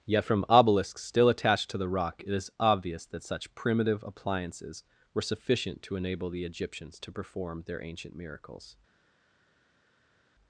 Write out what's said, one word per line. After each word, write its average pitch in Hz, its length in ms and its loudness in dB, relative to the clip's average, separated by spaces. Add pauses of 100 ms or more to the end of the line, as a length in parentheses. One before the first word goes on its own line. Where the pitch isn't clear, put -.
Yet 104 200 2
from 101 240 2
obelisks 110 540 6
still 120 260 4
attached 110 400 2
to - 80 -8
the 95 120 -4
rock, 90 340 -4
it 98 100 -4
is 95 260 -4
obvious 92 480 2
that 85 160 -8
such - 320 -8
primitive 113 480 0
appliances 90 800 -6 (300)
were 107 80 -2
sufficient - 640 -2
to - 140 -6
enable 90 320 -4
the 87 160 -4
Egyptians 85 560 -10
to - 100 -14
perform 90 540 -8
their 85 160 -8
ancient 82 340 -12
miracles. - 640 -14 (1700)